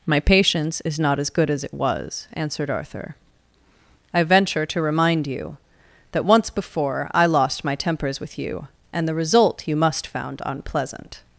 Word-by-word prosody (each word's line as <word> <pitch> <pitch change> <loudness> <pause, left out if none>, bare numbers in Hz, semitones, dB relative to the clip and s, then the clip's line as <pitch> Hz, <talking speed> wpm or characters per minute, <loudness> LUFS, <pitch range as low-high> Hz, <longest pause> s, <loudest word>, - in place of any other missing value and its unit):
"My 150 -3 +3
patience 165 -2 +4
is 160 -1 -4
not 140 -3 +2
as 145 0 -1
good 160 -3 +1
as 145 -2 -1
it - - -10
was," 70 - -4
answered 150 -2 -4
Arthur, 135 - -7 1.0
"I 175 - +4
venture 185 -2 +4
to 165 +2 -3
remind 160 0 +2
you 130 - -8 0.5
that - - -1
once 220 +3 +5
before 155 -8 -4
I 170 - +5
lost 150 -5 +2
my 140 -2 -1
tempers 145 -3 -3
with 150 0 -12
you, 145 - -7 0.2
and 165 -1 -2
the 160 - -1
result 165 +4 +3
you 155 - 0
must 160 0 +1
found 65 +1 -8
unpleasant." - - -7
155 Hz, 170 wpm, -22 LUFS, 145-170 Hz, 1.0 s, once